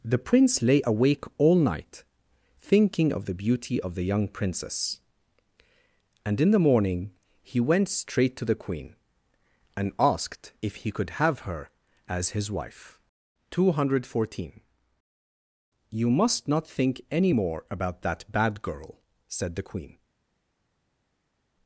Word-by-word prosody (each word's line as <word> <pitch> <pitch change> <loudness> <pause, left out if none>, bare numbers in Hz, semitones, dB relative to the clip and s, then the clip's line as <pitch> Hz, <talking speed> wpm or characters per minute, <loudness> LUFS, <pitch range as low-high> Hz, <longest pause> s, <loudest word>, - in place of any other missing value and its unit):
The 120 +2 +1
prince 250 - +4
lay 135 +5 +6
awake 130 +5 +2
all 155 +4 +7
night, 165 -7 0 0.6
thinking 195 -7 +3
of 100 - -6
the 95 - -5
beauty 120 +5 -1
of 90 -1 -7
the 90 - -5
young 100 +3 0
princess; 95 -2 -4 1.3
and 105 +4 -1
in 165 - +6
the 205 -6 +5
morning 100 -7 +2 0.3
he 125 - -3
went 170 +11 +3
straight 130 -6 0
to 120 - -6
the 110 -2 +1
queen, 75 -9 -9 0.8
and 100 -1 -3
asked - - 0
if 105 -1 -6
he 110 - -5
could 125 - -5
have 160 -5 +2
her 80 -7 -9 0.4
as 90 0 -2
his 105 -1 -3
wife. 100 - -9 0.5
Two 185 +1 +3
hundred 135 -4 0
fourteen 105 - -5 1.3
"You 115 +2 0
must 225 - +3
not 155 +2 +1
think 130 -4 -2
any 175 +4 +3
more 90 -8 -1
about 90 -3 -5
that - - -4
bad 105 -1 0
girl," - - -10 0.3
said 85 -1 -5
the - - -8
queen. - - -11
120 Hz, 140 wpm, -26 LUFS, 100-150 Hz, 1.3 s, all